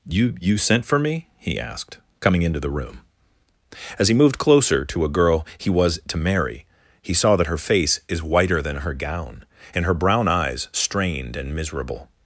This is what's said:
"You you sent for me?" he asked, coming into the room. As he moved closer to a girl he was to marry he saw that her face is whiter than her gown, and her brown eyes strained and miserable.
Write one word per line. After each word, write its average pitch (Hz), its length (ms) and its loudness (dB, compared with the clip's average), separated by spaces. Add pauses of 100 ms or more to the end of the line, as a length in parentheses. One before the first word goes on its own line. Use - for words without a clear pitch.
"You 104 320 0
you 98 180 2
sent 113 280 2
for 143 140 2
me?" 156 280 -4 (100)
he - 220 -6
asked, - 380 -12 (220)
coming 90 220 4
into 82 180 0
the 71 100 -4
room. 71 320 -8 (960)
As 101 100 2
he 110 60 4
moved 139 240 6
closer 127 480 4
to 80 200 -2
a 76 40 -2
girl 82 360 2 (120)
he - 120 -4
was 87 380 2
to - 100 -6
marry 80 480 -2 (360)
he - 120 -6
saw 104 220 4
that 85 120 2
her 85 100 -4
face 87 500 0
is 82 140 -6
whiter 85 400 2
than 73 160 -6
her 71 160 -6
gown, 71 500 -8 (300)
and 87 120 -2
her 92 80 0
brown 98 340 2
eyes 78 440 -2
strained 76 640 -4
and 69 200 -8
miserable. 76 540 -8 (160)